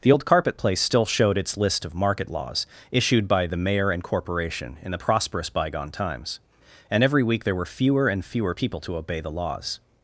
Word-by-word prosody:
The 130 - +7
old 145 0 +7
carpet 175 0 +4
place 95 -1 0
still 120 -3 +4
showed 100 0 +3
its 100 - -1
list 100 -3 +2
of 90 -1 -10
market 100 +3 -1
law's, 60 -1 -3 0.2
issued 120 -4 +3
by 90 -2 +3
the 90 +1 -5
Mayor 100 +2 +1
and 85 0 -3
Corporation 85 -10 -4
in - - -9
the - - -3
prosperous - - 0
bygone 75 0 -4
times; - - -6 0.5
and 105 +4 +4
every 135 0 +5
week 115 -2 0
there 100 -3 +1
were 90 -1 -3
fewer 135 +5 +2
and 95 -5 0
fewer 100 -4 -2
people 125 +8 -4
to 90 - -6
obey 80 0 -5
the 80 0 -8
laws. 85 +3 -5
100 Hz, 210 wpm, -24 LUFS, 85-120 Hz, 0.5 s, The